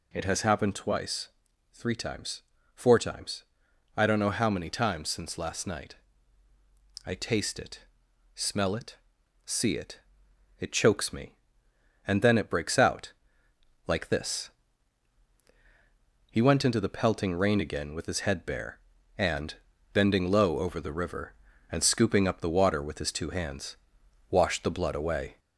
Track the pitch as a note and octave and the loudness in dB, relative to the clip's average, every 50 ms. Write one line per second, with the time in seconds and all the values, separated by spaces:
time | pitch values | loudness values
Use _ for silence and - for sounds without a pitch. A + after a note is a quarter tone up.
0 | _ _ - F2+ F2 F#2 F#2+ - - A2 G#2 G2+ G#2+ G2+ F#2+ - - G#2+ - - | _ _ -10 -6 -2 0 0 2 4 2 4 4 2 -2 -2 -4 -4 -4 -4 -4
1 | - - - - - - _ _ _ _ _ _ _ _ _ - - A#2+ A2+ - | -4 -6 -8 -8 -10 -14 _ _ _ _ _ _ _ _ _ -8 -6 -6 -4 -4
2 | - D2+ C2 - - - - - _ _ _ _ _ _ _ - - B2 A#2 G#2+ | -6 -10 -10 -10 -10 -12 -12 -12 _ _ _ _ _ _ _ 0 6 6 6 6
3 | - - D#2 - - - - - _ _ _ _ _ _ _ _ _ _ _ G#2+ | 4 -4 -8 -10 -12 -14 -14 -14 _ _ _ _ _ _ _ _ _ _ _ 0
4 | G#2+ G#2+ G#2+ G#2 G#2 G#2 G2 G2+ A#2 A2 G2+ F#2 E2+ E2+ - - A#2+ G#2+ F2+ D#2+ | 2 2 2 2 2 0 0 0 0 0 0 -2 -4 -8 -4 -2 -2 -2 -2 -4
5 | D#2+ - - - E2 D#2 - - E2 D#2+ - - - G2+ F2 C#2+ - - - _ | -6 -6 -6 -6 -8 -10 -8 -6 -6 -6 -6 -6 -8 -8 -8 -8 -12 -16 -20 _
6 | _ _ _ _ _ _ _ _ _ _ _ _ _ _ _ _ _ _ _ - | _ _ _ _ _ _ _ _ _ _ _ _ _ _ _ _ _ _ _ -14
7 | - F2+ E2 - - - A#2 G#2+ G2 - - - - - - - - _ _ _ | -8 -8 -8 -8 -4 -2 -2 -2 -2 -4 -8 -10 -14 -14 -16 -20 -20 _ _ _
8 | _ _ _ _ _ _ _ - - - - G#2 G2 F#2+ G2+ A#2 C3+ - - _ | _ _ _ _ _ _ _ -6 -6 -4 -2 0 -2 0 -2 -4 -8 -14 -20 _
9 | _ _ _ _ _ _ _ _ _ - - - - A2 D2+ - - - - - | _ _ _ _ _ _ _ _ _ -6 -4 0 0 0 0 -2 -6 -12 -18 -20
10 | _ _ _ _ _ _ _ _ _ _ _ _ - - - - - A#2 G2+ - | _ _ _ _ _ _ _ _ _ _ _ _ -10 -4 -2 4 4 4 4 4
11 | - - - - - - _ _ _ _ _ _ _ _ _ _ _ _ _ _ | -2 -6 -6 -10 -12 -14 _ _ _ _ _ _ _ _ _ _ _ _ _ _
12 | _ - G2 G2+ G#2+ A#2+ A#2 A2 F#2+ - - F2 D#2+ - - - B2 F2 - - | _ 0 2 6 6 6 6 6 2 0 -4 -4 -2 0 4 4 4 4 4 -2
13 | - - _ _ _ _ _ _ _ _ _ _ _ _ _ _ _ - E2 E2 | -12 -20 _ _ _ _ _ _ _ _ _ _ _ _ _ _ _ -2 -2 -2
14 | - - - - - - - - - - _ _ _ _ _ _ _ _ _ _ | 0 -2 -2 -2 -2 -4 -6 -6 -8 -12 _ _ _ _ _ _ _ _ _ _
15 | _ _ _ _ _ _ _ _ _ _ _ _ _ - _ _ _ _ _ _ | _ _ _ _ _ _ _ _ _ _ _ _ _ -20 _ _ _ _ _ _
16 | _ _ _ _ _ _ - A2 A#2 C3+ C#3 C3+ - B2+ A2+ A2+ F#2+ G2 - - | _ _ _ _ _ _ 0 4 6 6 6 6 4 2 2 2 -2 -2 -4 0
17 | - A2+ G#2 - - F#2+ F2 F2 G2 G#2 G#2 G2+ F2+ - - C#2+ D2 D2 D2 E2 | 0 0 2 2 0 -2 0 2 2 2 4 2 0 -2 -4 -6 -6 -6 -8 -8
18 | - - F#2 - - G#2 G2 E2 - - C#2 A#1+ A1 A1+ - _ _ _ _ _ | -8 -6 -6 -2 0 0 -2 -2 -2 -6 -6 -6 -8 -10 -14 _ _ _ _ _
19 | _ _ _ - G2+ F2 D#2 C#2+ D2+ - - - _ _ _ _ _ _ - G#2 | _ _ _ -2 0 0 0 -2 -6 -8 -12 -16 _ _ _ _ _ _ 2 4
20 | G2+ G2+ G2 G2 F2+ F2+ G2 G#2 G#2 F2 D2+ C2 F2+ F2 - E2+ D#2 D#2 D2 E2 | 4 4 4 2 2 4 4 4 4 4 2 -2 -2 -4 -4 -6 -8 -6 -6 -6
21 | F2 E2 - - - - - _ - - _ _ _ _ - E2+ - - - - | -6 -6 -6 -10 -12 -12 -16 _ -20 -20 _ _ _ _ -4 0 0 0 4 4
22 | A#2 A2 - G#2 G2 F#2 F2 - - E2+ D#2+ F#2 F#2+ F#2 D#2+ D2 C#2+ D2 D2+ - | 2 4 6 4 4 4 0 -2 -4 0 2 4 4 4 4 0 -6 -6 -8 -6
23 | D#2+ - - - - - F2 F#2 E2+ D2 C#2 - - - - _ _ _ _ _ | -6 -6 -6 -6 -8 -6 -6 -6 -6 -6 -8 -10 -14 -14 -16 _ _ _ _ _
24 | _ _ _ _ _ _ - F#2 E2+ D#2+ - - - G2 D#2+ F2+ F2+ D#2 - C#2+ | _ _ _ _ _ _ 2 2 2 2 -2 -4 -4 -4 -2 -2 -4 -2 -2 -4
25 | D2+ E2+ D#2+ C#2+ C2 A#1+ - _ _ _ _ | -2 -2 -2 -4 -4 -8 -14 _ _ _ _